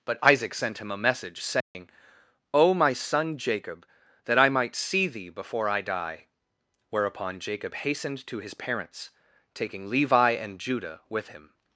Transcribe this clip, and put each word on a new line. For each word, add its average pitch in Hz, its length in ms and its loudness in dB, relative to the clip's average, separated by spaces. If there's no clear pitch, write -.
But - 200 -4
Isaac 127 300 6
sent 110 260 -4
him 107 120 -8
a 98 60 -4
message, 101 460 -2
saying, - 460 -4
"O 165 200 6
my 156 200 4
son 156 440 -2
Jacob, 101 480 -4
that 120 140 4
I 135 100 8
might 131 260 0
see 190 320 0
thee 107 220 -10
before 104 400 -4
I 101 120 0
die," 90 440 -6
whereupon 98 500 -2
Jacob 104 360 -8
hastened 143 500 -6
to 117 140 -8
his 101 160 -12
parents, - 560 -8
taking 98 360 -6
Levi 123 420 6
and 101 280 -6
Judah 92 480 -4
with 107 220 -6
him. 78 240 -20